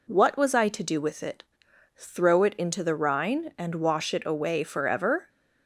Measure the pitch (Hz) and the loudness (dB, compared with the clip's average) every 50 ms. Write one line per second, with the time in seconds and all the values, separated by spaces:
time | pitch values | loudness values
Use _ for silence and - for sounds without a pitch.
0 | _ - 202 180 226 269 - - 285 269 269 240 220 208 208 - 180 160 160 151 | _ 0 4 4 4 4 4 2 0 2 4 2 2 0 -2 -4 -4 -2 -2 -2
1 | 147 151 151 - - 156 - _ - _ _ _ _ _ _ _ _ _ _ _ | -2 -4 -6 -6 -10 -10 -10 _ -18 _ _ _ _ _ _ _ _ _ _ _
2 | - - - - 175 175 170 180 202 202 - - 180 170 170 196 165 170 156 151 | -20 -14 -4 2 4 6 6 6 4 2 0 -2 -4 -4 -4 -4 -2 -2 -2 0
3 | 151 147 139 139 156 196 262 311 330 311 _ - 175 170 170 165 160 160 156 156 | 0 0 0 0 -2 -2 -2 -4 -4 -8 _ -8 -6 -6 -4 0 0 0 0 0
4 | - - - 170 - 156 156 151 151 165 170 156 156 - - 160 139 113 110 - | -2 -4 -4 -4 -2 -4 -4 -2 -2 -2 -2 -2 -4 -4 -4 -2 0 0 0 0
5 | 170 214 285 359 - _ _ _ _ _ _ _ _ | 0 -2 -2 -2 -4 _ _ _ _ _ _ _ _